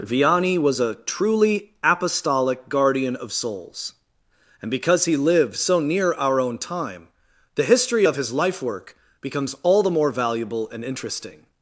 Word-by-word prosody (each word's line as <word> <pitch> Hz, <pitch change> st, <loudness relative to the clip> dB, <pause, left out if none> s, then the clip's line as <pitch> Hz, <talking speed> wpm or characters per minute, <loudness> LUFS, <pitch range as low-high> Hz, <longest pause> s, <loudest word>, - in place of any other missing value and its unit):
Vianney 175 Hz, -, +3 dB
was 140 Hz, -5 st, +1 dB
a 115 Hz, -3 st, 0 dB
truly 215 Hz, -1 st, 0 dB
apostolic 135 Hz, -8 st, +1 dB
guardian 135 Hz, -2 st, +1 dB
of 120 Hz, -4 st, -11 dB
souls. -, -, -6 dB, 0.7 s
And -, -, -8 dB
because 170 Hz, +7 st, +2 dB
he 165 Hz, -2 st, +1 dB
lived 165 Hz, +5 st, +3 dB
so 180 Hz, -1 st, +2 dB
near 170 Hz, +3 st, +1 dB
our 135 Hz, -3 st, 0 dB
own 125 Hz, -2 st, -2 dB
time, 95 Hz, -, -7 dB, 0.5 s
the -, -, +1 dB
history 240 Hz, -2 st, +4 dB
of 155 Hz, -, +4 dB
his 135 Hz, -4 st, -4 dB
life 175 Hz, +4 st, -1 dB
work 125 Hz, -, -7 dB, 0.3 s
becomes 135 Hz, 0 st, -5 dB
all 190 Hz, +4 st, +5 dB
the 190 Hz, -2 st, 0 dB
more 150 Hz, -3 st, +2 dB
valuable 115 Hz, -2 st, -3 dB
and 115 Hz, 0 st, -11 dB
interesting. 130 Hz, +1 st, -8 dB
140 Hz, 155 wpm, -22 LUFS, 125-180 Hz, 0.7 s, all